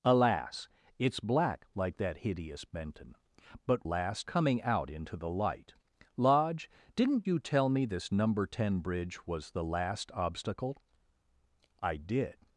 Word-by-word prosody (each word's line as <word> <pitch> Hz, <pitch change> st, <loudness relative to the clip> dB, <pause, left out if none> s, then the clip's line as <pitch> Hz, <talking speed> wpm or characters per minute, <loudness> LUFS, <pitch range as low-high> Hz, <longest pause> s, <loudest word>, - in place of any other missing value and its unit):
Alas! 125 Hz, -2 st, +5 dB, 0.3 s
it's -, -, +1 dB
black -, -, +2 dB
like -, -, -2 dB
that -, -, -2 dB
hideous 80 Hz, -4 st, -5 dB
Benton... 80 Hz, -2 st, -11 dB, 0.5 s
But 125 Hz, -1 st, +4 dB
last 90 Hz, +5 st, -2 dB
coming 140 Hz, -9 st, +2 dB
out 115 Hz, -, +1 dB
into 80 Hz, +3 st, -9 dB
the 85 Hz, 0 st, -6 dB
light. 95 Hz, +5 st, -2 dB, 0.4 s
Lodge, 150 Hz, +5 st, +5 dB, 0.3 s
didn't 240 Hz, -3 st, +3 dB
you 175 Hz, -4 st, +2 dB
tell 135 Hz, -2 st, +3 dB
me 135 Hz, 0 st, +3 dB
this 90 Hz, -6 st, -5 dB
Number 105 Hz, 0 st, +3 dB
Ten 100 Hz, -4 st, 0 dB
bridge 90 Hz, 0 st, -5 dB
was 80 Hz, -3 st, -5 dB
the 85 Hz, -, -4 dB
last 90 Hz, +5 st, -2 dB
obstacle?" 100 Hz, -, -3 dB, 1.1 s
"I -, -, 0 dB
did. 110 Hz, -, -2 dB
105 Hz, 140 wpm, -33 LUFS, 85-130 Hz, 1.1 s, Alas